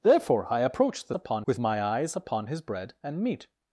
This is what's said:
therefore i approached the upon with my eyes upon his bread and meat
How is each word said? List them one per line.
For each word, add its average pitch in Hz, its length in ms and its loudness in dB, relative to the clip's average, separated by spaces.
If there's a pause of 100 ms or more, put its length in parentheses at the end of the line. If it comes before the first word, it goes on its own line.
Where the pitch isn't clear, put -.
therefore 190 480 4
i 120 100 2
approached - 460 0
the - 80 -6
upon 107 320 -4
with 120 120 0
my 110 260 0
eyes 123 340 -2
upon 110 300 -4
his 156 140 -6
bread 95 420 -8
and 147 180 -6
meat 220 260 -4 (260)